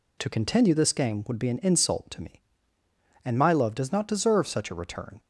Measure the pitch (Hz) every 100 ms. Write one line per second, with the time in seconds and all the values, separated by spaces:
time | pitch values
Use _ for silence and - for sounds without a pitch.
0 | _ _ - 113 107 226 220 156 151 -
1 | 123 104 104 113 123 120 190 175 - 85
2 | - - 82 - _ _ _ _ _ _
3 | _ _ 127 120 160 165 113 110 131 202
4 | 214 208 226 214 147 - - 85 82 -
5 | - -